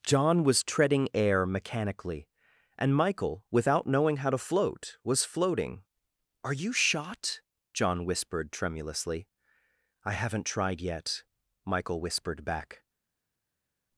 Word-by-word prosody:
John 155 Hz, +4 st, +5 dB
was 130 Hz, -6 st, +6 dB
treading 145 Hz, -3 st, +3 dB
air 100 Hz, -3 st, +4 dB
mechanically, 95 Hz, -, -5 dB, 0.5 s
and 135 Hz, +1 st, +3 dB
Michael 160 Hz, -, 0 dB
without 120 Hz, +4 st, +3 dB
knowing 145 Hz, +3 st, +3 dB
how 135 Hz, 0 st, -1 dB
to 130 Hz, -, +2 dB
float -, -, -2 dB
was 130 Hz, +3 st, +4 dB
floating. 165 Hz, -, -1 dB, 0.6 s
"Are 135 Hz, -, -2 dB
you 185 Hz, -, -3 dB
shot?" 440 Hz, -, +2 dB, 0.3 s
John 90 Hz, -1 st, 0 dB
whispered 80 Hz, -4 st, -3 dB
tremulously. 80 Hz, +1 st, -4 dB, 0.8 s
"I -, -, -2 dB
haven't 110 Hz, -3 st, -2 dB
tried 95 Hz, -5 st, -1 dB
yet," 85 Hz, -3 st, -4 dB, 0.4 s
Michael 90 Hz, -3 st, -2 dB
whispered 85 Hz, -2 st, -3 dB
back. -, -, -7 dB
110 Hz, 115 wpm, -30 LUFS, 90-140 Hz, 0.8 s, was